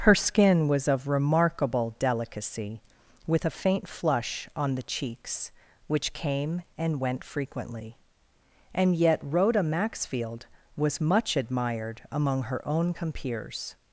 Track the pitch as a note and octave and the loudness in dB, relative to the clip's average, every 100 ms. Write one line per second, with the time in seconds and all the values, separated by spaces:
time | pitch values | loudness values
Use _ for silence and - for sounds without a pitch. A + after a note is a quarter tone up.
0 | - G3 - - G3+ F3 D3+ C#3+ C#3+ C3+ | 8 6 4 6 6 6 4 2 2 0
1 | C#3 C#3+ C#3+ D#3+ E3+ - C3+ B2 A#2 A2 | 2 2 4 4 2 2 0 0 -2 0
2 | C3 A#2 A#2 - - - G#2 A2 _ _ | 0 0 -2 -8 -8 -6 -6 -8 _ _
3 | _ - - D#3+ D#3+ - F#3+ F#3+ - - | _ -12 0 0 0 0 0 0 -4 -2
4 | E3 B2+ - - - - C#3 C3 - - | 0 0 -2 -10 -8 -4 -2 -2 -4 -6
5 | B2+ A#2 - - - - - _ - D3+ | -6 -6 -10 -10 -10 -16 -20 _ -2 -2
6 | - - D3 C#3 D3 F3 - - E3 D3 | -2 -6 -4 -2 -2 -6 -8 -4 -2 0
7 | C3 B2+ - D3+ C3+ C3+ A2+ A#2 A2 A#2 | -2 -2 -4 -6 -4 -6 -8 -8 -10 -16
8 | _ _ _ _ _ _ _ - F#3 E3+ | _ _ _ _ _ _ _ 0 2 4
9 | E3 D#3 C#3+ E3 G3+ A3 D#3+ D#3+ A3 - | 4 2 0 2 2 2 0 0 -2 -6
10 | - B2+ A2+ A#2 - - _ - D3+ - | -6 -4 -4 -8 -16 -20 _ -2 -2 0
11 | D#3 G3+ - D3 A#2+ B2+ A#2+ A2+ A2 A2+ | 2 2 2 -2 0 -2 -2 -4 -6 -10
12 | - D3 C#3+ C3+ A#2 C3 - D#3 F3 E3+ | -6 -2 0 0 -2 -4 -2 0 0 -2
13 | E3 - C3+ A2+ A2 - - - _ | -6 -4 -4 -6 -8 -10 -12 -14 _